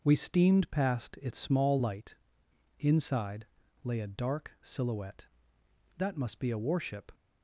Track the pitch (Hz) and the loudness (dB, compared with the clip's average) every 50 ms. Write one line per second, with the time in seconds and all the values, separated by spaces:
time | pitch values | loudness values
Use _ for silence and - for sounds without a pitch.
0 | _ 147 147 - - - - 175 180 185 190 190 - _ - 147 135 131 123 120 | _ 4 4 4 2 0 4 6 6 6 6 4 2 _ 0 0 0 2 0 -2
1 | - - - - 143 127 - - - - 139 131 135 139 143 135 123 110 98 101 | -6 -10 -12 -8 -8 -6 -6 -6 0 0 2 2 4 2 2 2 0 -2 -4 -6
2 | - - - _ _ _ _ _ _ _ _ _ _ _ _ _ - 147 151 160 | -12 -18 -20 _ _ _ _ _ _ _ _ _ _ _ _ _ 2 4 4 4
3 | - - 139 120 104 101 101 107 110 _ _ _ _ _ _ _ - 123 120 113 | 2 0 -2 -2 -2 -4 -8 -10 -12 _ _ _ _ _ _ _ -6 -4 -4 -2
4 | 107 101 98 - 123 127 139 156 _ - _ _ _ - - - 127 120 117 104 | -4 -6 -6 -4 -2 -2 -2 -4 _ -14 _ _ _ -10 -6 -4 -2 -2 -2 -4
5 | 98 95 - - - _ _ _ _ _ _ _ _ _ _ _ _ _ _ - | -6 -8 -12 -16 -20 _ _ _ _ _ _ _ _ _ _ _ _ _ _ -4
6 | 185 202 185 156 127 113 - _ 131 123 117 110 110 131 175 175 - - 107 104 | -4 -4 -2 -4 -6 -6 -6 _ -4 -4 -4 -2 -2 -2 -2 -2 -4 -6 -12 -12
7 | _ - - _ _ _ _ _ | _ -18 -20 _ _ _ _ _